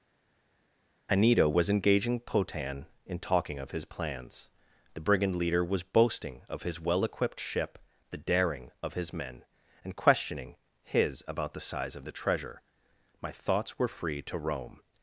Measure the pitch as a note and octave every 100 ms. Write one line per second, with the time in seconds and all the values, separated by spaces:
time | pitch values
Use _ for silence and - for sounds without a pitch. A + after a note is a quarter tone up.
0 | _ _ _ _ _ _ _ _ _ _
1 | - G2 A2+ A2 D#2 E2 E2+ G2+ G2+ G2+
2 | A2+ A#2+ - G#2+ F#2+ D#2+ C2+ C#2 - _
3 | - F2 - F2+ - C#2+ C2+ E2 - -
4 | D#2+ C2 B1 - - _ _ _ _ -
5 | D#2+ G2+ G2 F2+ E2+ F2 F2 F#2+ - A2+
6 | A#2 - D2 C2 - D#2 F2 E2 E2 F2+
7 | A2 - B2 - - - D#2 - - _
8 | _ D2+ D#2 F2+ F2+ C#2 B1+ _ D#2+ F2+
9 | E2+ E2 C2+ B1+ _ _ _ _ F#2+ -
10 | - C3+ - D2 B1+ - _ _ - B2
11 | E2 C2+ - D#2 D2+ - - C#2+ C2+ C#2+
12 | C#2 - - E2+ C2+ A#1+ _ _ _ _
13 | _ _ D#2+ - - F#2+ - - B2 -
14 | E2+ D2 - F2 D2+ C#2+ A#1+ - _ _